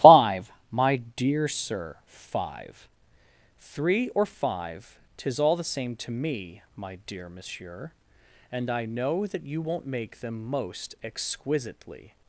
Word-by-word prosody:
"Five, - - +13 0.2
my 130 +4 +5
dear 130 +5 0
sir, - - -3
five." - - -7 0.7
"Three 185 +11 +1
or 205 +1 +5
five, 85 - -5 0.2
'tis 135 -1 -3
all 150 +3 +6
the 170 - -4
same 125 -6 -3
to - - -7
me, 120 - -4
my 95 -2 -9
dear 90 -4 -9
monsieur; 90 0 -10 0.6
and 125 0 -3
I 120 -1 -1
know 130 - 0
that 190 -2 -6
you 150 +3 -4
won't 165 -1 -3
make 120 -5 -6
them 115 -2 -6
most 130 -8 -4
exquisitely." 140 -5 -4
125 Hz, 130 wpm, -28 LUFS, 110-150 Hz, 0.7 s, Five